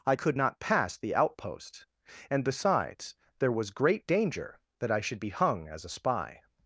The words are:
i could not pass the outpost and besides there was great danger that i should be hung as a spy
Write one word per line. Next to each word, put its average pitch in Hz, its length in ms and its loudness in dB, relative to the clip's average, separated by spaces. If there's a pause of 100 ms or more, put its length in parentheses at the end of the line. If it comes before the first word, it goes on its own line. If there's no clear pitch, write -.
i 135 100 6
could 135 260 2
not 135 240 0
pass 151 360 0
the - 180 -4
outpost - 720 -2 (440)
and 139 140 0
besides 135 680 0 (240)
there 127 140 4
was 110 180 -2
great 170 360 2
danger 170 540 -2 (180)
that 117 120 -2
i 107 100 4
should 104 180 -6
be 104 120 -4
hung 98 380 0
as 80 160 -12
a 87 40 -14
spy 107 520 -4 (240)